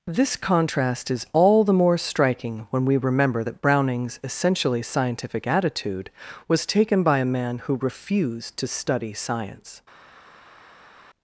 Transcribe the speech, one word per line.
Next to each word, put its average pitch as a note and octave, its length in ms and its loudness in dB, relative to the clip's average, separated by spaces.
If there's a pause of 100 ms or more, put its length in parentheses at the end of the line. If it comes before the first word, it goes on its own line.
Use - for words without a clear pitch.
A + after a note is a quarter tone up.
This G#3 280 0
contrast D3+ 760 0
is B2 200 -4
all G3+ 320 6
the G3 140 4
more F3 200 4
striking A#2+ 720 -2
when C3 140 0
we C3+ 120 2
remember B2+ 460 0
that A2 180 -6
Browning's C3 640 0
essentially C3+ 580 0
scientific A#2+ 640 -4
attitude A#2+ 640 -2 (380)
was E3 180 2
taken G#3 380 2
by D3 140 4
a B2+ 80 2
man B2 320 -2
who B2 240 -4
refused C3 800 -4
to - 80 -4
study A#2 480 -4
science. - 680 -8 (1400)